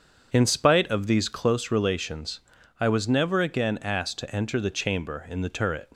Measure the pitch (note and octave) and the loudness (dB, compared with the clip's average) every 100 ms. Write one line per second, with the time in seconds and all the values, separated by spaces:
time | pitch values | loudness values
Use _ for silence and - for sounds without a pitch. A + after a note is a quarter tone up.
0 | _ _ _ B2 A#2+ - D3 E3+ F3 G#2+ | _ _ _ 4 4 4 6 6 2 -2
1 | G2+ A2 F#2+ - A#2 A#2+ - A2+ G2+ F2+ | 2 2 2 -2 0 0 0 0 2 0
2 | - D#2 D#2 - _ - - _ A#2 A2 | -6 -8 -10 -14 _ -20 -20 _ 0 2
3 | G#2 C3 E3+ F#3 F3 B2+ A2+ G#2 G#2 G2 | 2 0 2 0 0 0 0 -2 -2 -4
4 | E2+ - - G2+ A2 B2 G2+ - - F#2 | -4 -8 -6 -4 -2 -2 -2 -2 -2 -2
5 | D#2 D2 D2+ F2+ F2+ - G#2 D#2 - | -4 -8 -6 -4 -4 -2 -2 -2 -8